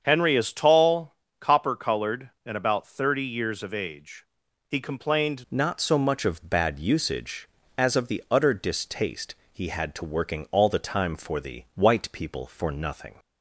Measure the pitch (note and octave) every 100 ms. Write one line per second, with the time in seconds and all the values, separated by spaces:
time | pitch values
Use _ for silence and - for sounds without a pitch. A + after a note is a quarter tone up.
0 | C#3 D#3 E3+ C3 A2 - D3+ D#3+ E3 E3+
1 | D#3+ _ _ _ - D3 C#3 A#2+ - G#2+
2 | G#2+ B2 C3 _ A#2+ G#2 G#2 G#2 - -
3 | C3+ C3+ C3+ A#2 A2 G2+ G2 G#2 F#2 D2
4 | D2+ - _ _ _ _ _ C#3+ C3+ C3+
5 | D3+ D3+ D3+ C#3 B2+ B2 D3+ - - D3+
6 | C3+ C3+ G2+ E2+ E2 F2 D#2+ C#2+ E2+ D#3
7 | - B1 A#1+ - - _ _ - B2+ C3
8 | A#2+ G#2+ - C3 D3 G#2 F2+ - - -
9 | G2+ A1+ - - _ - F2 D#2+ D#2 -
10 | D#2+ D#2 E2 D#2 D2+ G2 G#2 G2 - G2+
11 | F2+ D#2 - D2+ C2+ A#1+ - - G#2 A#2
12 | - - F2+ C2 B1+ - E2 C#2+ D#2 -
13 | - G#1 _ _